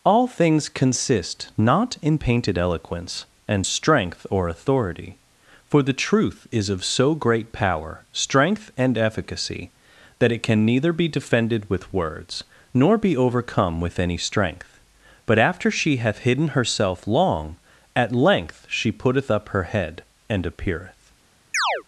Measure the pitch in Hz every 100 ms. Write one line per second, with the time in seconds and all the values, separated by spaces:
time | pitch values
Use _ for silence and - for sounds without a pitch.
0 | 175 220 247 - 170 156 - - 131 117
1 | - 113 85 - - - 110 165 247 -
2 | 151 156 - 117 - 87 87 82 - 87
3 | 87 - - _ - 104 92 - - 147
4 | 90 - - 98 85 82 - 135 98 78
5 | 95 - _ _ _ - _ 147 135 135
6 | - 214 135 - - 113 101 95 - -
7 | 135 156 120 117 110 - 101 82 78 82
8 | _ - - 139 156 208 - - 131 113
9 | 110 101 85 87 - - 90 _ _ -
10 | - _ 120 117 - 107 110 127 165 165
11 | 170 143 - 120 113 117 101 92 - 95
12 | 80 85 87 - - - _ 123 147 220
13 | 208 127 127 123 117 - 92 82 85 -
14 | 87 85 - - 92 - - _ _ _
15 | _ _ - 107 135 180 226 - - 131
16 | 117 - 123 123 160 135 117 - 98 90
17 | - 123 185 90 78 85 _ _ _ 131
18 | 117 120 160 170 82 - - - 117 101
19 | 131 131 135 104 - 101 85 107 80 80
20 | - _ _ 101 82 - 101 80 92 _
21 | _ _ _ _ _ - 960 571